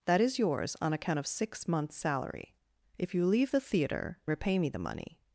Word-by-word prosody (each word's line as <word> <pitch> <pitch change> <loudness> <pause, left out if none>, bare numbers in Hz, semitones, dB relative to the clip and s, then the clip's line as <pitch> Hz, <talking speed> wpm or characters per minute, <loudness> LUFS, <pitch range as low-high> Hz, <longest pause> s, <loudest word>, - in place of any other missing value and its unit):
"That 175 +2 +6
is 255 +3 +3
yours, 175 - +1
on 160 -1 +1
account 155 0 0
of 140 - -5
six 220 -2 -3
months' 155 -3 -1
salary. 140 -5 -3 0.4
If 180 +1 -4
you 175 0 +3
leave 245 +8 +4
the 275 - +5
theatre, 180 - -1
repay 190 +5 +1
me 165 -6 +2
the 90 - -7
money. 85 - -8
175 Hz, 200 wpm, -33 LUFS, 155-210 Hz, 0.4 s, That